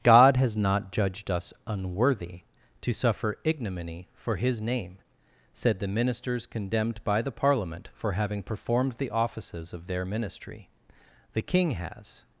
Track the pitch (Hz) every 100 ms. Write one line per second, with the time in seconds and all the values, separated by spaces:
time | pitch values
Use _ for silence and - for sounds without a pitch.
0 | 123 117 135 127 131 107 101 98 95 -
1 | 98 95 - 87 - - - 101 92 90
2 | 131 110 87 85 _ _ _ _ - 110
3 | 120 107 107 - 160 156 110 90 85 85
4 | - _ - 92 123 117 110 123 92 95
5 | _ _ _ _ _ - 120 98 98 104
6 | 123 117 127 123 - 113 98 110 110 113
7 | - 104 123 - 143 135 87 85 - -
8 | 110 92 104 104 - 107 - 120 131 117
9 | 135 113 117 - - 85 82 85 90 92
10 | 92 110 104 - - 104 - _ - -
11 | - - _ - - 180 180 90 85 110
12 | 104 - _ _